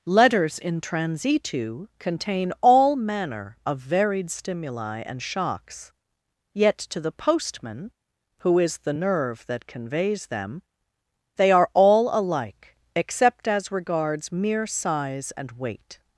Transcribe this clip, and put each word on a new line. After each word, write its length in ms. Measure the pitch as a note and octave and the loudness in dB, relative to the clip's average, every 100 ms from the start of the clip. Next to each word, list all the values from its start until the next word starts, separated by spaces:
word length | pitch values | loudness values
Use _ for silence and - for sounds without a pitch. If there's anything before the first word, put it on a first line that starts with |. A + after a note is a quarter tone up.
Letters 520 | - G3 B3 A3 D#3 - | 4 6 6 6 0 -2
in 240 | E3+ E3 | -4 -4
transitu 1040 | - E3 D#3+ D#3+ C4 D4 - C#3 A2+ A2+ G3+ _ | -4 -4 -2 -2 0 0 -2 -4 -4 -8 -14 _
contain 540 | F#3 E3+ - F#3+ F#3 - | -6 -4 -4 -2 -2 4
all 340 | B3 B3+ C#4 | 6 8 6
manner 600 | C#4+ G#3+ G#3 E3+ A2 G2+ A2 | 0 -4 -4 -6 -8 -12 -8
of 120 | - C#3 | -6 -6
varied 540 | B2+ F3 G#3 G3 E3+ | -2 0 2 -2 -6
stimuli 720 | - - F3 D#3 A#2+ G#2+ A2 | -8 -8 -8 -8 -6 -6 -8
and 160 | - B2+ | -8 -10
shocks, 720 | - F#3+ E3 F#2 _ - - _ _ _ _ _ _ | -8 -4 -4 -4 _ -20 -20 _ _ _ _ _ _
yet 260 | G3+ G#3 - | 2 2 2
to 200 | - E3+ | -8 -6
the 120 | D#3 | -8
postman, 800 | - - E4 - - A#2 G#2+ G#3 _ _ _ _ _ | -2 0 0 -2 -10 -12 -12 -14 _ _ _ _ _
who 180 | F#3 F3 | 2 2
is 220 | E3+ - | 2 -2
the 140 | - | -6
nerve 540 | D3 F#3+ F3+ B2+ A2+ - | -2 0 0 -2 -6 -8
that 200 | A#2+ - | -8 -8
conveys 600 | B2+ A#2 D3+ G3 G#3 - | -12 -6 -2 -2 -4 -6
them, 360 | A2 G2 D3+ _ _ _ _ _ _ _ | -6 -6 -10 _ _ _ _ _ _ _
they 160 | - F#3+ | 2 6
are 180 | F3+ F3+ | 6 6
all 360 | - G3 G#3+ A#3+ A3 | 6 6 6 4 0
alike, 600 | F#3 D#3 A2 - - _ _ | 0 -2 -4 -12 -20 _ _
except 540 | E3+ - - B3 _ A#3 | -4 -4 2 2 _ -2
as 240 | G#3 - | -2 -2
regards 580 | G3 F3 E3 D#3 D3+ - | -6 -2 -2 -2 -4 -6
mere 360 | F3 G#3 A3 G#3+ | -2 -2 -2 -4
size 680 | - F#3 D3+ C#3 C3+ C3+ | -4 -2 -2 -2 -6 -10
and 180 | - C3 | -10 -12
weight. 460 | A#2+ B2+ G2+ _ - _ | -6 -6 -8 _ -20 _